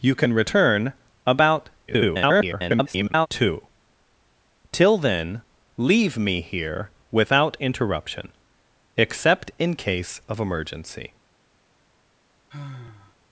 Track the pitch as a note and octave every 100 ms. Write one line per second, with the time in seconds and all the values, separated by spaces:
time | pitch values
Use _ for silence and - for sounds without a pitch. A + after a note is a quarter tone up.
0 | A#2+ C3+ B2+ A2+ G#2+ G3+ D#3 G#2 B2 -
1 | _ _ - C3 D#3 D#3+ - _ - B2
2 | G#2+ E2+ C3+ F#3+ F#3+ G2 F2 A#2 C#3 F2+
3 | G2+ D#3+ D#3+ - A2 D#2+ - _ _ _
4 | _ _ _ _ _ _ _ - F#3 G#3+
5 | C#3 F2 E2 A2+ _ _ _ - B2+ A3
6 | G3+ A#2 G2+ F2 E2 F2+ D#2 F2 F#2+ _
7 | _ A2 G#2 C#3 D#3 - C3+ - A2 D#2+
8 | - - - _ _ _ _ _ _ -
9 | A2+ - D#3+ F#3+ - - E3+ E3 - F2+
10 | F2 - - G#2+ G2+ E2+ D#2 C#2+ - -
11 | A#1 _ _ _ _ _ _ _ _ _
12 | _ _ _ _ _ D3 C#3+ B2+ A#2 G#2
13 | G2+ _ _